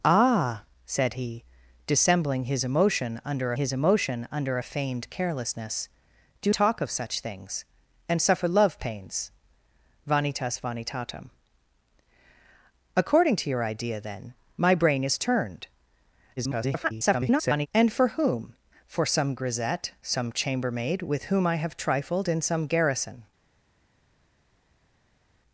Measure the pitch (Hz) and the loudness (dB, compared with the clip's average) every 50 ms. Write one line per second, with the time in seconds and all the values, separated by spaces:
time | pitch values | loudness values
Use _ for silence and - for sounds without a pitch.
0 | - 156 170 196 240 262 247 190 139 123 113 104 - _ _ _ _ - - - | 6 6 6 6 6 6 4 2 2 0 -2 -6 -12 _ _ _ _ -6 -2 0
1 | 131 123 - 131 127 117 117 117 - - - - - - _ - _ - 147 - | 0 0 0 -4 -6 -6 -8 -10 -14 -18 -20 -20 -20 -20 _ -16 _ 0 2 2
2 | - - 175 180 156 143 135 131 127 120 139 127 127 123 131 156 190 208 - - | 4 4 4 4 2 0 0 0 0 -2 -2 -2 0 2 4 4 4 4 4 0
3 | 131 117 113 117 _ 139 143 135 131 123 120 131 143 123 131 127 143 175 208 202 | -4 -4 -6 -6 _ -4 -2 -2 -2 -2 0 0 -2 -2 0 2 4 4 4 4
4 | - - 127 117 117 - - 151 139 135 127 123 120 - - 147 139 135 127 120 | 2 -2 -4 -6 -6 -6 -4 -4 -2 0 -2 -2 -4 -4 -4 -4 -4 -2 -4 -6
5 | 113 - - - 185 175 160 131 117 - - 117 113 107 - - - - _ _ | -8 -8 -6 -4 -2 -2 -2 -2 -4 -6 -6 -8 -8 -8 -8 -8 -8 -10 _ _
6 | _ _ _ _ _ _ _ _ - 196 202 - 208 214 233 - 151 - - - | _ _ _ _ _ _ _ _ 0 0 2 4 2 2 2 0 -4 -4 -4 -6
7 | 120 - - - - 117 101 95 98 95 - - - _ _ _ _ _ _ _ | -6 -6 -8 -8 -6 -8 -10 -10 -10 -10 -10 -10 -12 _ _ _ _ _ _ _
8 | _ - 170 160 - - 185 - - 170 175 202 214 180 - - - 123 110 101 | _ -2 -2 0 2 2 2 2 2 2 4 4 4 4 2 -4 -6 -6 -6 -8
9 | 95 98 - - - - _ _ _ _ _ _ _ _ _ _ _ _ _ _ | -12 -10 -10 -10 -10 -10 _ _ _ _ _ _ _ _ _ _ _ _ _ _
10 | _ 143 151 147 143 147 139 - 135 123 - - - 123 120 117 113 - - 127 | _ 0 0 2 2 0 -2 -2 -4 -4 -4 -4 -6 -6 -6 -6 -8 -8 -6 -8
11 | 120 - - - - 127 _ _ _ _ _ _ _ _ _ _ _ _ _ _ | -8 -8 -10 -14 -16 -16 _ _ _ _ _ _ _ _ _ _ _ _ _ _
12 | _ _ _ _ _ _ _ _ _ - _ _ _ _ _ _ _ _ _ - | _ _ _ _ _ _ _ _ _ -20 _ _ _ _ _ _ _ _ _ 0
13 | - - - 320 359 330 208 - - 147 131 123 117 110 110 110 120 120 110 107 | 2 6 6 6 6 6 2 0 0 -2 0 0 0 -2 -2 -4 -4 -4 -4 -4
14 | 107 107 101 98 - 120 - _ _ _ _ - 170 180 185 160 170 160 143 135 | -6 -8 -10 -10 -12 -16 -18 _ _ _ _ 0 4 4 4 6 6 4 4 2
15 | 131 139 - - - 233 247 220 131 98 87 - - _ _ _ _ _ _ _ | 0 -2 -2 -2 0 0 0 0 0 -2 -8 -14 -16 _ _ _ _ _ _ _
16 | _ _ _ _ _ _ _ 131 120 135 131 117 117 135 135 - - 123 113 110 | _ _ _ _ _ _ _ -4 -4 -2 -2 0 0 -2 -2 -2 -4 -4 -4 0
17 | - - - 127 131 113 123 302 330 127 143 147 147 - - 220 233 220 - - | 0 0 2 2 2 2 2 2 2 2 0 0 0 0 2 4 4 4 4 2
18 | 254 233 - - 320 233 135 117 113 113 - _ _ _ _ - _ _ - - | 2 2 2 0 0 2 0 0 -4 -10 -16 _ _ _ _ -20 _ _ -2 -2
19 | 156 - - 160 143 139 131 120 131 127 117 117 117 117 165 175 - - - _ | 0 0 2 0 0 0 -2 -2 -2 -4 -2 -2 -2 -2 -2 -4 -6 -10 -12 _
20 | - - - 131 120 117 113 - - 139 131 127 123 127 120 120 117 135 175 185 | -8 -4 -4 -2 -2 -2 -4 -4 -2 -2 -2 0 0 -2 -2 -2 -2 -2 -2 -2
21 | 180 - 147 135 - - 196 196 185 170 165 156 156 165 - - - 160 135 139 | -2 -4 -4 -4 0 0 0 2 2 2 0 0 -2 -4 -6 -4 -2 0 0 0
22 | 143 - 175 185 196 180 160 165 - - 170 160 160 143 165 165 165 147 131 - | 0 -2 -2 -2 0 0 0 0 0 0 0 -2 0 0 2 2 2 2 2 0
23 | - 101 104 120 110 _ _ _ _ _ _ _ _ _ _ _ _ _ _ _ | -4 -8 -10 -16 -20 _ _ _ _ _ _ _ _ _ _ _ _ _ _ _
24 | _ _ _ _ _ _ _ _ _ _ _ _ _ _ _ _ _ _ _ _ | _ _ _ _ _ _ _ _ _ _ _ _ _ _ _ _ _ _ _ _
25 | _ _ _ _ _ _ _ _ _ _ | _ _ _ _ _ _ _ _ _ _